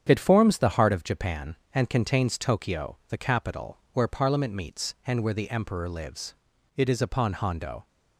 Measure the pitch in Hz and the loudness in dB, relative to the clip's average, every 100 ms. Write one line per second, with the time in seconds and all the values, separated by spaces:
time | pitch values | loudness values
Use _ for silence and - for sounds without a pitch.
0 | - 139 - 196 226 - 113 - 110 98 | 4 4 8 8 8 4 0 4 4 4
1 | - 95 92 78 71 80 _ 139 123 127 | -2 -4 -4 -4 -8 -12 _ -2 0 0
2 | 107 135 123 - - 107 - 82 71 - | 2 2 0 -2 -2 -2 -2 -4 -6 -12
3 | _ 113 - 120 - - 57 - _ - | _ -6 -2 -2 -2 -8 -12 -14 _ -2
4 | 117 - 135 143 131 101 92 - - - | -2 0 0 0 -2 -4 -8 -8 -10 -8
5 | - 120 110 104 101 117 101 92 87 85 | -4 -2 0 -2 -4 -4 -4 -4 -6 -6
6 | 76 - - - _ _ _ - 131 123 | -10 -10 -14 -14 _ _ _ -2 0 0
7 | 120 135 113 92 98 85 78 58 - _ | 0 0 -2 -2 -4 -4 -8 -10 -14 _
8 | _ | _